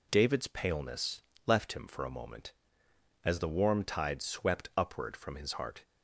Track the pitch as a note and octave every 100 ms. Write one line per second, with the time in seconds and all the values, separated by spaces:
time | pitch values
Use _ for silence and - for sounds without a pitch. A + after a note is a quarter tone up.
0 | _ G#2 B2 C3+ - - F#2 D#2 C2 A#1+
1 | - - _ - - A2 - - - -
2 | C2 B1+ A#1 A1+ - _ _ _ _ _
3 | _ _ - F2 E2 D#2+ G#2 G#2 G2 -
4 | D2+ C2+ - - F#2+ F2+ - - F2+ -
5 | A1+ - - C#2 C#2+ - A#1+ - _ _